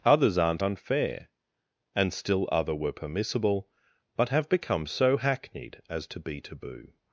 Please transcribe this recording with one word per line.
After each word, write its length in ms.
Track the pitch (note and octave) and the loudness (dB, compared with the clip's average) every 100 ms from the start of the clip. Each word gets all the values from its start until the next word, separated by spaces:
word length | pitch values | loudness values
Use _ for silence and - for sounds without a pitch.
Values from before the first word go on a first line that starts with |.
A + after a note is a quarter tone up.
Others 320 | A#2 D3+ B2+ F2 | 6 6 6 4
aren't 260 | E2 E2 | 2 2
unfair; 680 | G2 G2 - C#3+ G#2+ A1 - _ _ _ _ _ _ | 0 -2 -2 -2 0 -4 -14 _ _ _ _ _ _
and 180 | G2+ F#2+ | 0 0
still 340 | - - F#2+ G2 | 0 0 0 2
other 240 | E2 D#2 | 0 0
were 180 | D2+ D2+ | -2 -4
permissible 760 | - D2 E2+ G#2+ A#2+ G#2 G2+ - _ _ _ _ - | -4 -6 -4 -4 0 0 -2 -6 _ _ _ _ -4
but 140 | B2 | 0
have 180 | C#3+ C#3+ | 0 0
become 360 | F#3 - E2+ | -2 0 -2
so 320 | D#2 - C3 C3 | -2 2 2 2
hackneyed 640 | C3 C3 - - - - _ | 0 -4 -8 -14 -14 -18 _
as 180 | E2 - | -8 -8
to 100 | - | -10
be 220 | D#2+ D2 | -8 -10
taboo. 480 | - D#2 C2+ B1 A#1+ _ _ | -12 -14 -12 -12 -16 _ _